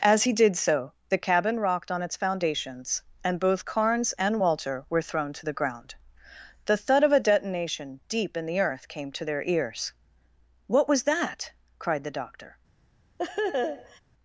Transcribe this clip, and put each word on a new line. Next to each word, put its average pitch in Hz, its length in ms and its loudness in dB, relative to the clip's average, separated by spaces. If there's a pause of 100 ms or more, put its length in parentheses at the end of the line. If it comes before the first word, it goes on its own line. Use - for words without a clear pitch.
As 214 200 6
he 247 100 2
did 208 240 6
so 143 380 0 (160)
the 190 80 2
cabin 190 420 0
rocked 180 320 -2
on 180 100 -2
its 175 140 -6
foundations 156 840 -4 (200)
and 180 160 0
both 190 280 2
Carnes 226 480 0
and 214 280 -2
Walter 151 520 0
were 165 120 2
thrown 147 300 -4
to - 140 -12
the 151 80 -4
ground. 123 400 -6 (720)
The 208 100 4
thud 269 260 4
of 285 120 6
a 269 60 6
detonation 180 880 0
deep 220 260 -2
in 160 100 -4
the 170 140 -2
earth 151 300 -2
came 143 240 -10
to - 100 -8
their 147 200 -4
ears. 151 500 -2 (760)
"What 262 220 2
was 269 140 2
that?" - 500 -2 (240)
cried 147 260 -4
the 143 140 -8
doctor. - 400 -12 (1700)